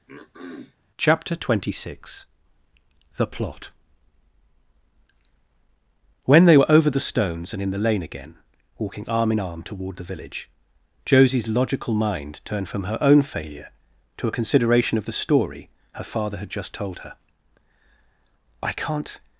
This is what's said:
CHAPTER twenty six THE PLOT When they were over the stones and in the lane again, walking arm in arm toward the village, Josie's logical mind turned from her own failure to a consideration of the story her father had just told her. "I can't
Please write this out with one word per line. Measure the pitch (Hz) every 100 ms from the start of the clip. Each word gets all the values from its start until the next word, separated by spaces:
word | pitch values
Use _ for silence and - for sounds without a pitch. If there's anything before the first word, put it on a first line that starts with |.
| _ 69 73 - 87 82 - _ _ -
CHAPTER | - 156 - 170
twenty | - 107 101 - 90 73
six | - - - _ _ _ _ _ _ _ _ -
THE | 110
PLOT | - 101 - - _ _ _ _ _ _ _ _ _ _ _ _ _ _ _ _ _ _ _ _ _ _ _ _ _
When | - 151 180
they |
were | 151 -
over | 156 151
the | 135
stones | - - 98 85 85
and | 92
in | 98
the | 98
lane | 110 107
again, | 80 69 71 82 _ _ _ _
walking | 104 - 107
arm | 113 113
in | 107
arm | 92 82
toward | - 95 92 90
the |
village, | 90 87 71 - - _ _ _ _ _
Josie's | - 131 131 127 104
logical | 113 127 139 -
mind | 110 107 87 71 -
turned | - 107 92
from | 101
her | 92 113
own | 143 147
failure | 139 - 78 71 - _ _ _ _ -
to | 117
a |
consideration | - 113 139 117 120 - 110
of |
the | 107
story | - - 147 85 71 - _ _
her | -
father | 110 113 107 98
had | 95
just | 104 -
told | - 101 87
her. | - - _ _ _ _ _ _ _ _ _ _ _ _ _ _
"I | -
can't | - - 151 - - _